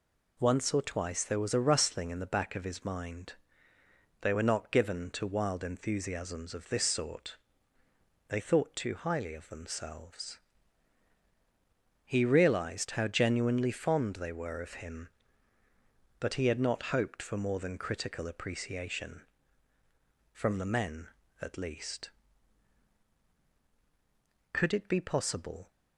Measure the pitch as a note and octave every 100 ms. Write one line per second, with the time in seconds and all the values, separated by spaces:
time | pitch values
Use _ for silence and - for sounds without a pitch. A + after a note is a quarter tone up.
0 | _ _ _ _ B2 C3 - C#3+ - -
1 | F2 F2 - G#2+ G#2 B2 B2+ D3 - -
2 | E2+ F2 F#2 G#2+ F2 G2+ F#2 F2 G2 F#2
3 | F2 E2+ F2+ - _ _ _ _ _ _
4 | _ _ G2+ G2+ A2+ A2 - B2 G#2+ F2+
5 | F2 - G2+ G#2 G2+ F#2 F2+ F2+ - G#2
6 | F#2+ F2 F2+ E2+ E2 F2 - A#2+ - -
7 | D#2 E2 - - _ _ _ _ _ _
8 | _ _ _ G#2+ - E3 - - - -
9 | E3 E3 F2+ D#2 - D#2 E2 - D#2 D#2
10 | E2+ - - - _ _ _ _ _ _
11 | _ _ _ _ _ _ _ _ _ _
12 | _ B2+ A#2+ C#3+ F3 G2+ E2+ F2 - -
13 | A2 - A#2 A#2+ A#2+ B2 B2 - - D#3+
14 | A2+ F2+ E2+ E2 E2+ E2 E2+ - F2 E2
15 | E2 _ _ _ _ _ _ _ _ _
16 | _ _ A#2+ - B2+ A#2 B2+ A#2 - C3+
17 | G2+ - - G#2 G2+ F#2+ F#2 F#2 - A2
18 | - - E2+ - G2 E2+ - F#2 F2+ -
19 | D#2+ E2 - _ _ _ _ _ _ _
20 | _ _ _ - A2 G2 F#2 A#2 F#2 D#2
21 | D#2+ _ _ _ - - F2 D#2 - -
22 | - _ _ _ _ _ _ _ _ _
23 | _ _ _ _ _ _ _ _ _ _
24 | _ _ _ _ _ - E3+ G#3 - F#3
25 | F3+ D3 - F2 E2+ E2 - _ _